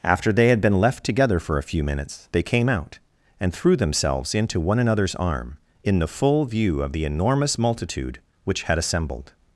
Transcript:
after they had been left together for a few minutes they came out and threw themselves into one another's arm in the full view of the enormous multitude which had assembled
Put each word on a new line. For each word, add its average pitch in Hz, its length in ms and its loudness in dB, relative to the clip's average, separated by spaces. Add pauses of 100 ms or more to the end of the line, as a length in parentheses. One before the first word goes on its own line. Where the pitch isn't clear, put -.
after 92 300 2
they 117 140 6
had 120 140 4
been 101 180 4
left 117 240 2
together 113 360 2
for 78 180 -2
a 71 60 -2
few 80 200 -2
minutes 71 480 -6
they 87 120 0
came 120 240 0
out 101 320 -4 (400)
and 90 140 0
threw 180 220 2
themselves 73 580 -2
into 107 260 -2
one 95 200 0
another's 110 360 0
arm 69 420 -4 (260)
in 98 160 2
the 80 80 2
full 143 380 0
view 110 360 0
of 69 100 -4
the 78 140 -4
enormous 117 520 0
multitude 107 600 -4 (240)
which - 200 -4
had 80 140 0
assembled 76 560 -4 (220)